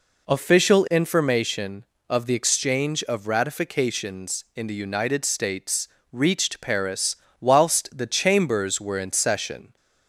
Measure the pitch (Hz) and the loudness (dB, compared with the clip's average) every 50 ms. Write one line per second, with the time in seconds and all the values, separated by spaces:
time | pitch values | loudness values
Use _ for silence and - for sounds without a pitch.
0 | _ _ _ _ _ - 139 139 - - 175 180 - - 208 196 190 - 170 165 | _ _ _ _ _ -2 -2 -2 4 6 6 6 8 6 6 6 6 4 2 0
1 | 165 - - 165 151 135 123 117 113 - - - 101 98 98 101 - _ _ _ | 0 2 0 2 2 4 2 2 0 -2 -4 -6 -6 -8 -8 -12 -16 _ _ _
2 | _ _ 120 120 120 123 123 110 - - - - - 139 131 135 143 147 156 151 | _ _ -2 -2 0 0 -2 0 2 0 0 0 0 0 0 0 -2 -2 -4 -4
3 | - - 120 107 101 107 110 113 127 147 - - 170 - - 151 127 120 - - | -4 -4 -6 -4 -2 0 0 2 0 0 -2 -6 -8 -4 -2 0 0 0 -2 -4
4 | - 101 95 92 92 90 - - - _ _ 120 113 107 104 101 101 98 98 101 | -8 -8 -10 -10 -8 -8 -8 -8 -10 _ _ -8 -8 -6 -6 -6 -6 -4 -2 -2
5 | 113 127 139 143 143 - - - 117 101 95 95 _ - - - - _ _ _ | 0 0 -2 -2 -2 -4 -4 -2 -2 -4 -4 -6 _ -6 -4 -4 -6 _ _ _
6 | _ _ - 120 139 175 190 - - - - - - - 113 98 95 95 95 - | _ _ -4 0 0 2 2 0 -2 -4 -6 -8 -4 -2 -2 -2 -2 -4 -4 -4
7 | - - - _ _ _ _ _ 120 123 131 147 160 165 - - - - - 135 | -4 -4 -4 _ _ _ _ _ 2 4 6 6 6 4 2 -2 -2 -6 -10 -10
8 | 123 113 - - - 185 196 202 185 135 113 104 98 98 95 - 104 101 98 95 | -6 -4 -4 0 2 4 4 4 2 2 0 0 0 -2 -4 -6 -4 -4 -4 -4
9 | 95 95 - - - 120 104 98 - - - - - 107 _ _ _ _ _ _ | -4 -4 -2 0 0 0 0 -2 -4 -10 -10 -12 -14 -20 _ _ _ _ _ _
10 | _ | _